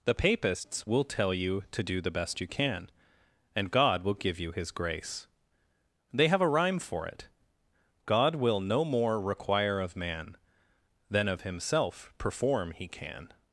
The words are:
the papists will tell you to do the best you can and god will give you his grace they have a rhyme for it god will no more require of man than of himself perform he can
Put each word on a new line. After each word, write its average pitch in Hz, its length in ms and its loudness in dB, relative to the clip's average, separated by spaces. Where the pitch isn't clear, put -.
the 120 100 4
papists - 720 0
will 120 160 2
tell 98 300 0
you 92 400 -2
to 113 100 -2
do 92 180 -2
the 87 100 -2
best 85 280 -4
you 90 80 -6
can 92 420 -4
and 101 180 -2
god 113 340 4
will 101 80 2
give 90 260 -2
you 82 140 -4
his 87 180 -4
grace - 560 -6
they 143 160 4
have 185 120 4
a 180 60 4
rhyme 170 320 2
for 82 260 -6
it - 220 -12
god 135 320 4
will 117 240 4
no 110 240 2
more 117 360 2
require 101 600 0
of 92 160 -4
man 85 400 -6
than 104 160 4
of 92 140 0
himself 95 760 -4
perform 107 540 0
he 90 160 -10
can - 460 -12